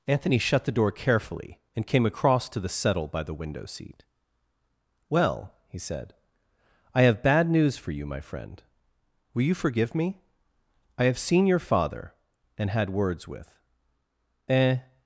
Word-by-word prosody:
Anthony 135 -3 +2
shut 135 +4 +1
the - - -1
door 110 -4 +2
carefully - - -2 0.2
and 110 -2 -5
came 130 -4 +3
across 130 +3 +2
to 120 - -6
the 95 -3 -6
settle 90 -3 0
by 80 +2 -5
the 75 - -9
window 75 -1 -10
seat." - - -12 1.1
Well," - - 0
he - - -14
said," - - -8 0.8
I 125 - +6
have 120 -5 +5
bad 155 +5 +5
news 155 -5 +3
for - - -8
you, 75 -1 -8
my 70 -2 -8
friend. - - -13 0.7
Will 120 - 0
you 165 +7 +2
forgive 120 -10 -1
me? 180 +4 -3 0.8
I 125 - +2
have 125 -1 +2
seen 180 +3 +4
your 180 -2 +4
father - - -2 0.4
and 105 -2 -3
had 110 -3 -1
words 95 -4 -3
with." - - -16 0.9
"Eh?" 130 0 +4
120 Hz, 160 wpm, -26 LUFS, 100-140 Hz, 1.1 s, I